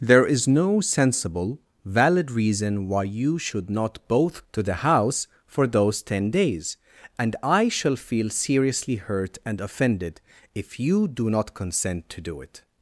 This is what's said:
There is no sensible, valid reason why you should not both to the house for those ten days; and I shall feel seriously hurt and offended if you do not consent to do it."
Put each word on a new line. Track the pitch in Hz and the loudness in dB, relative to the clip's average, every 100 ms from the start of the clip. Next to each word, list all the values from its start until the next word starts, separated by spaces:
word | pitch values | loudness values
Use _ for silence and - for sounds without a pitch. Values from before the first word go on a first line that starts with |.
There | 117 127 | 8 6
is | 104 139 135 | 8 2 4
no | 139 185 208 | 4 4 2
sensible, | - - 131 123 101 85 92 143 _ _ | 0 2 2 2 -4 -4 -4 -6 _ _
valid | 98 104 139 180 143 | -2 2 4 2 0
reason | 117 110 104 104 101 95 | 0 0 0 -2 -2 -2
why | 98 | -2
you | 98 107 139 165 | -2 -2 -2 -2
should | - 107 92 | -4 -6 -4
not | 104 113 - _ | -2 -2 -6 _
both | 120 170 - _ | 2 2 -2 _
to | - | -6
the | 98 90 | -4 -2
house | 147 151 107 - - _ _ | 2 2 2 -2 -8 _ _
for | - 131 | 0 2
those | 110 104 - | 4 2 0
ten | - 98 101 | -4 -2 0
days; | 175 180 87 - - _ - - - | 0 0 -2 -8 -14 _ -20 -18 -4
and | 117 - | -4 -2
I | 139 185 233 | 0 2 2
shall | - 147 131 | 0 -2 -2
feel | - 113 107 | -2 -2 -2
seriously | - - 135 135 127 - 113 | -4 0 2 2 -2 -4 -6
hurt | - 98 95 - | -4 -4 -4 -8
and | 113 101 | -8 -6
offended | 101 - 131 101 85 - _ - _ | -8 0 0 0 -4 -10 _ -20 _
if | 104 - - | -12 -10 -6
you | 135 202 208 | 0 0 0
do | 120 113 | -2 0
not | 110 104 | 0 -2
consent | - 92 - 95 90 - | -6 -6 -4 -4 -6 -8
to | - | -12
do | 85 73 | -12 -12
it." | - - _ _ | -16 -20 _ _